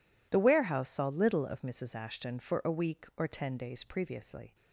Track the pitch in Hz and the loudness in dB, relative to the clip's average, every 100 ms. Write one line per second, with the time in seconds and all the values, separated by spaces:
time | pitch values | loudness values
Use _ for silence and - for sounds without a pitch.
0 | _ _ _ 190 220 311 214 135 135 - | _ _ _ 6 8 6 4 0 0 0
1 | 139 147 220 180 131 - 131 - 127 113 | 0 4 4 4 0 -4 -6 -6 -6 -6
2 | 110 - 123 123 - 170 165 165 170 156 | -6 -6 -6 -8 -2 -2 0 0 -2 -4
3 | - - 160 - 139 127 123 127 - 190 | -14 -6 -4 -2 -4 -4 -6 -6 -6 -6
4 | 185 120 - 131 110 _ _ | -4 -6 -8 -10 -16 _ _